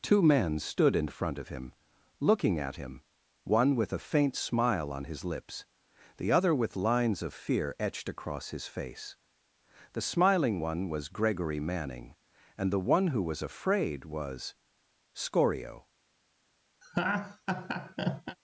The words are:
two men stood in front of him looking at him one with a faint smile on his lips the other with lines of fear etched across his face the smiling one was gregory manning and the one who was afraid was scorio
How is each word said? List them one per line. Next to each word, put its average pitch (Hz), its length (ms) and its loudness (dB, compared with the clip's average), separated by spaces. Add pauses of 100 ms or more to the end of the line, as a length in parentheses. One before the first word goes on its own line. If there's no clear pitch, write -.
two 202 220 4
men 113 340 6
stood 135 380 2
in 78 120 2
front 73 300 -4
of 69 120 -10
him 65 240 -8 (460)
looking 139 400 2
at 67 180 -4
him 65 280 -10 (400)
one 123 320 4
with 113 160 0
a 90 80 -2
faint 143 360 0
smile 107 580 0
on 69 120 -6
his 73 200 -8
lips - 400 -6 (520)
the 95 140 -2
other 175 240 4
with 120 220 0
lines 113 440 2
of 78 120 -4
fear 85 460 -2
etched - 280 -4
across 76 440 -6
his 71 160 -8
face - 500 -10 (760)
the 110 80 -4
smiling 170 600 2
one 82 280 -2
was 76 200 -4
gregory 87 520 0
manning 69 560 -4 (400)
and 98 160 0
the 98 80 2
one 160 280 2
who 120 140 0
was 80 200 -2
afraid 104 640 -2
was 73 520 -6 (580)
scorio 67 760 0 (2500)